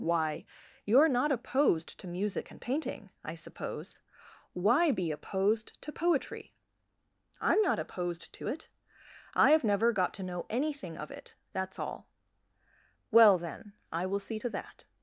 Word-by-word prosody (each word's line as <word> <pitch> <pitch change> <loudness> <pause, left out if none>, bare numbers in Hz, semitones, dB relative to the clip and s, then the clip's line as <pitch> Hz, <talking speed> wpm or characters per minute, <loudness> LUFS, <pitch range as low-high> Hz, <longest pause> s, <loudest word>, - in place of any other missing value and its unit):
Why, 160 -2 0 0.4
you're 260 +9 +6
not 265 +1 +2
opposed 245 - +1
to 190 - -7
music 185 +3 -2
and - - -14
painting, 250 - -3
I 155 - -5
suppose; 165 - -2 0.5
why 240 - +4
be 180 - 0
opposed 200 +7 -1
to 300 - -4
poetry?' 335 -2 -1 0.8
'I'm - - +3
not 385 - +2
opposed 175 -2 -4
to - - -5
it; 320 - -4 0.7
I - - +6
have 310 -5 +5
never 215 +3 +3
got 185 -5 0
to 195 - -5
know 180 -1 -4
anything 265 - -2
of 150 - -7
it - - -11 0.2
that's 190 0 -3
all.' - - -6 1.0
'Well, 215 -4 +8
then, 175 +5 -8 0.2
I 170 +3 -2
will 200 +2 0
see 215 +2 -2
to 240 +2 -3
that! - - -8
205 Hz, 150 wpm, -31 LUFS, 180-260 Hz, 1.0 s, Well